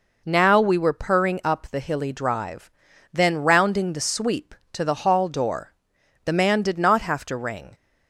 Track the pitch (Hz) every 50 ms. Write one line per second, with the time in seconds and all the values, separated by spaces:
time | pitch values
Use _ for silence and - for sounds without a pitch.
0 | _ _ _ _ _ 160 165 170 180 190 202 214 220 202 180 175 165 165 147 _
1 | - - 190 185 185 190 185 185 - 156 156 - - - - 139 135 165 156 143
2 | 139 139 143 - 135 127 120 113 104 90 85 - - _ _ _ _ _ _ _
3 | _ _ - 156 180 175 170 156 143 160 165 170 190 202 196 202 190 180 160 147
4 | - - - - 220 240 190 123 - _ - _ _ _ - - 165 151 147 -
5 | - 190 185 185 190 175 143 147 127 113 85 55 50 _ _ _ _ _ _ _
6 | _ _ _ _ _ - 165 175 185 196 208 214 196 196 180 170 175 180 214 226
7 | 214 180 151 139 - - 131 123 120 120 113 87 69 - - _ _ _ _ _
8 | _